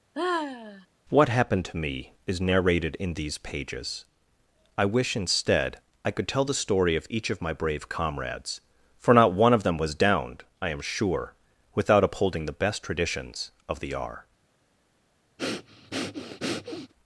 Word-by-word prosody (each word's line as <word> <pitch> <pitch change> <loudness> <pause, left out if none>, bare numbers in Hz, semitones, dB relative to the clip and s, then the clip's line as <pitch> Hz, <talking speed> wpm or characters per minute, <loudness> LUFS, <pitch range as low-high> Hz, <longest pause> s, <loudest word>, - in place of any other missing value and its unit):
What 150 0 +7
happened 115 -6 +2
to 85 - -8
me 70 -5 -5
is 95 -2 -3
narrated 90 -3 +3
in 90 -4 -5
these 75 -1 -5
pages. - - -7 0.7
I 100 - +3
wish, 125 +5 +1
instead, 85 -3 +2 0.3
I - - +1
could - - -5
tell 135 - +2
the 140 0 -2
story 95 -10 +2
of 80 - -4
each 115 0 -3
of 110 - -3
my 80 -2 -3
brave 80 -2 -3
comrades, 70 -6 -4 0.4
for 125 - +7
not 115 -4 +9
one 115 +6 +7
of 110 - +3
them 85 -3 +1
was 80 -2 -2
downed, 75 -9 +2 0.2
I - - -1
am 70 -1 -6
sure, 75 - -2 0.4
without 105 -2 +6
upholding 90 -4 0
the - - -8
best - - 0
traditions 65 -3 -3 0.2
of - - -4
the 70 -1 -7
R. 70 - -8
90 Hz, 145 wpm, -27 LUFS, 75-105 Hz, 0.7 s, not